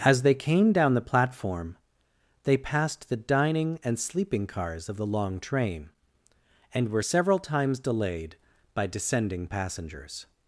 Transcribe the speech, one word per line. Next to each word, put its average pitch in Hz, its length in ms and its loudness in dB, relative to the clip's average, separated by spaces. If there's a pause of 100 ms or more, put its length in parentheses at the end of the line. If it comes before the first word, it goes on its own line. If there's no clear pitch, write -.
As 131 200 4
they 139 100 8
came 180 400 4
down 151 220 4
the 120 120 0
platform 92 680 0 (680)
they 139 140 4
passed 147 520 -4
the 123 80 -2
dining 156 680 0
and 117 160 -2
sleeping 127 480 -2
cars 85 420 -6
of 101 80 -8
the 107 80 -2
long 101 340 -2
train 90 500 -4 (840)
and 123 160 0
were 107 140 0
several 180 400 2
times 135 400 0
delayed 92 560 -2 (380)
by 104 120 -2
descending 95 600 -2
passengers. 80 800 -8 (180)